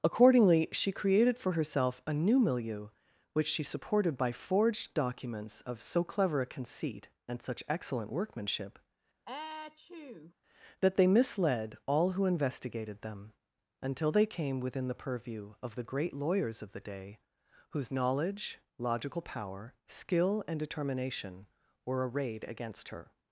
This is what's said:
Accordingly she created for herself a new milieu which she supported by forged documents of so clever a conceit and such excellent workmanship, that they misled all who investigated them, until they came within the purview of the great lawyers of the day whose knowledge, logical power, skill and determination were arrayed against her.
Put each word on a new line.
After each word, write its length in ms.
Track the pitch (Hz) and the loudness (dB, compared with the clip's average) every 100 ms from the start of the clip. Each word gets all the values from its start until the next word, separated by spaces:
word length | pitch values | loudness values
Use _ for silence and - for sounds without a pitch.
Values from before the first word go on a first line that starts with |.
Accordingly 640 | 165 - 247 254 196 165 160 | 2 8 8 10 8 6 4
she 200 | - 202 | 0 -2
created 460 | 185 196 190 247 240 | 0 2 4 4 2
for 140 | 185 | -2
herself 480 | 165 151 143 127 - - | 0 0 2 0 0 -4
a 60 | |
new 260 | 147 175 262 | 0 4 4
milieu 500 | 196 123 113 104 104 _ _ _ _ | 4 2 -2 -6 -8 _ _ _ _
which 140 | 156 151 | 0 0
she 160 | - | -2
supported 540 | 143 156 - 208 180 135 | -4 -6 0 2 2 2
by 140 | 147 | -2
forged 640 | - - 190 226 214 - | -2 0 2 4 0 -4
documents 680 | - 127 - 123 110 107 - | -2 -2 -2 -6 -6 -8 -10
of 200 | - 117 | -8 -8
so 220 | - 175 | -2 0
clever 380 | 170 - 190 147 | 0 0 2 2
a 40 | |
conceit 640 | 127 - 123 - 147 - - _ - | -2 -6 -10 -6 -6 -6 -14 _ -10
and 140 | 123 | -8
such 220 | - 120 - | -6 -8 -4
excellent 420 | 151 - 123 107 | -6 -2 -4 -2
workmanship, 680 | 139 214 226 104 - 101 - _ _ _ _ - 277 311 311 311 302 - 339 285 190 160 _ _ _ - _ | -4 -4 -6 -4 -4 -6 -14 _ _ _ _ -12 -10 -10 -10 -12 -16 -16 -14 -12 -14 -16 _ _ _ -20 _
that 160 | 185 | 2
they 120 | 185 185 | 6 6
misled 680 | 202 262 - 170 120 110 107 | 6 4 2 0 0 -4 -8
all 260 | - 147 180 | 0 2 2
who 160 | 180 190 | 2 0
investigated 760 | 175 135 - 123 113 107 104 | 2 0 -2 -6 -6 -6 -8
them, 320 | 107 104 104 _ _ _ _ _ | -8 -10 -14 _ _ _ _ _
until 320 | 139 131 156 | -6 0 2
they 140 | 185 214 | 4 2
came 340 | - 143 131 | 0 -2 -2
within 260 | 123 135 127 | -2 -2 -4
the 80 | |
purview 600 | 120 139 123 120 110 104 107 | -4 -4 -4 -4 -8 -10 -8
of 140 | 120 | -8
the 80 | 123 | -6
great 300 | 117 131 165 | -4 -2 -2
lawyers 500 | 143 143 196 123 110 | -2 0 0 0 -4
of 100 | 101 | -10
the 80 | 104 | -10
day 380 | 104 98 98 110 _ _ _ _ _ | -10 -10 -12 -16 _ _ _ _ _
whose 200 | 151 123 | -6 -2
knowledge, 680 | 135 127 135 175 202 - - _ - | 0 2 2 0 -4 -10 -12 _ -6
logical 460 | 120 117 139 170 | -2 -2 -2 -6
power, 520 | - 127 101 95 117 _ _ | -6 -8 -6 -8 -12 _ _
skill 580 | - - 170 185 208 - | -14 -2 2 2 0 -2
and 120 | 156 | -4
determination 880 | 151 - 143 127 131 - 95 90 98 _ _ _ | -4 -4 -2 -2 -4 -6 -10 -12 -18 _ _ _
were 220 | - 131 127 | -4 -2 -2
arrayed 380 | 135 131 110 | -2 -4 -6
against 440 | - 113 117 101 - | -8 -8 -8 -8 -10
her. 240 | 104 - _ _ | -12 -12 _ _